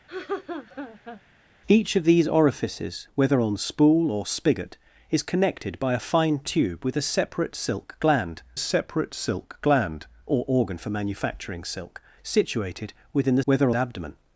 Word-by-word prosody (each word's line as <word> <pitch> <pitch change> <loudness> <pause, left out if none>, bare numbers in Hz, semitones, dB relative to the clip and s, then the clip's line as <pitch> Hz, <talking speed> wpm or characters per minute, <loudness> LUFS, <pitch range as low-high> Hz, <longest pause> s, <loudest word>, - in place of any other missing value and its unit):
Each 210 0 +5
of 180 - +2
these 170 -1 +6
orifices, 155 -4 0
whether 135 -2 +3
on 105 -3 0
spool 155 +8 +4
or 105 -1 -4
spigot, - - 0 0.3
is 155 -2 +2
connected 185 +1 -1
by 130 -2 0
a - - 0
fine 155 +2 +1
tube 85 +5 -1
with 130 - -2
a 150 - 0
separate - - -1
silk - - -4
gland 125 - +1
separate - - -1
silk - - -5
gland, 115 - +1 0.2
or 125 - 0
organ 120 -9 +1
for 105 - -9
manufacturing 100 -1 -5
silk, - - -8 0.2
situated 105 0 -1 0.2
within 135 -3 +2
the 135 - +3
whether 135 -1 +3
abdomen. 115 - -4
135 Hz, 140 wpm, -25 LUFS, 105-155 Hz, 0.3 s, these